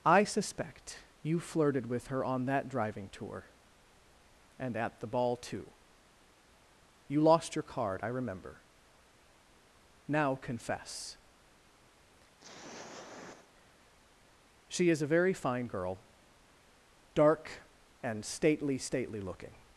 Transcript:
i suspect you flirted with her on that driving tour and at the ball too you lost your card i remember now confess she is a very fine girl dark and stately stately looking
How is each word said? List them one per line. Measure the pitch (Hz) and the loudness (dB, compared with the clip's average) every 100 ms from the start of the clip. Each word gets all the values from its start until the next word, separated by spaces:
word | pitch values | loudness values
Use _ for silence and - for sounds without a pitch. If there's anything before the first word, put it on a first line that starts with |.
i | 160 185 | 8 6
suspect | 208 - - - - - - - - - | 6 0 -4 -6 -10 -10 -18 -18 -20 -8
you | 147 170 | -2 -2
flirted | - 165 147 135 | 0 2 4 2
with | 117 120 - | -2 -4 -2
her | 131 | -2
on | 107 127 | 0 0
that | 127 135 127 | 0 0 0
driving | 131 107 104 98 | -2 -2 -4 -12
tour | - 104 101 - - - - - - - - - - - - | -10 -10 -10 -14 -20 -20 -20 -20 -20 -20 -20 -20 -20 -20 -8
and | 131 | -6
at | 110 110 - | -2 -4 -6
the | 113 | -4
ball | 123 123 120 | 0 0 -2
too | - 104 - - - - - _ - _ _ - - - - _ - | -6 -10 -10 -20 -20 -20 -20 _ -20 _ _ -20 -20 -20 -20 _ -2
you | 143 | 6
lost | 156 160 - | 8 8 4
your | 156 | -6
card | - - 110 95 | -6 -4 -2 -2
i | 104 | -4
remember | 127 123 92 65 - - - - - - - - - - - - - - - - | -4 -6 -8 -12 -16 -20 -20 -20 -20 -20 -20 -20 -20 -20 -20 -20 -20 -20 -18 -2
now | 147 143 | 0 2
confess | 135 - 117 - 98 - - - - - - - - - _ - _ - - - _ - - - - - - - - - - - - - - - - _ - - - _ - - | -2 -6 -8 -4 -6 -6 -12 -12 -16 -20 -20 -20 -20 -20 _ -20 _ -20 -20 -20 _ -20 -18 -16 -16 -16 -16 -16 -16 -16 -18 -20 -20 -20 -20 -20 -20 _ -20 -20 -20 _ -20 -10
she | - 175 | 2 4
is | 151 | 4
a | 147 | 4
very | 165 185 | 4 4
fine | 185 139 123 120 | 2 0 0 -2
girl | 101 90 92 - - - - - - - - - - - | -4 -4 -4 -12 -20 -20 -20 -20 -20 -20 -20 -20 -20 -4
dark | - - 151 - - - - - - | 6 6 6 -2 -16 -18 -20 -20 -8
and | 127 107 | -6 -6
stately | 107 - 165 151 143 131 | -8 2 2 2 -2 -4
stately | - 139 117 107 | -4 -4 -4 -6
looking | 95 85 - - - | -8 -10 -14 -18 -20